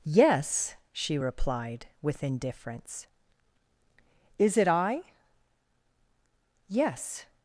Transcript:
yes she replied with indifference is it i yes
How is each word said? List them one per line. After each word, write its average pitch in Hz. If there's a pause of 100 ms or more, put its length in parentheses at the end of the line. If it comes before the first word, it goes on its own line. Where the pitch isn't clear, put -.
yes 160 (140)
she -
replied 120 (120)
with 147
indifference 123 (1300)
is 208
it 208
i 185 (1700)
yes 202 (180)